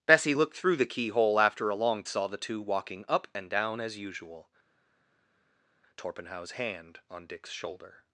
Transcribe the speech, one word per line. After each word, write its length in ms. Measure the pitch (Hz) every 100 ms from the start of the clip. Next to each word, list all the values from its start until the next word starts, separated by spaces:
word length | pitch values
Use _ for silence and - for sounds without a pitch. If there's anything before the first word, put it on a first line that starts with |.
Bessie 300 | - 156 151
looked 220 | 143 156
through 220 | - 190 160
the 80 |
keyhole 540 | 120 - 113 110 110 107
after 300 | 107 - 107
a 60 |
long 280 | 101 117 107 98
saw 200 | 104 98
the 100 | 101
two 240 | - 110
walking 440 | 101 98 - 95 104
up 200 | 170 -
and 160 | 101 92
down 300 | 98 110 113
as 180 | 113 104
usual, 520 | 101 90 85 82 - _ _ _ _ _ _ _ _ _ _ _ _ _ _ -
Torpenhow's 560 | 92 87 87 92 87
hand 480 | - 120 90 82 82 _
on 160 | 87 85
Dick's 260 | 85 -
shoulder. 520 | - - 90 92 - _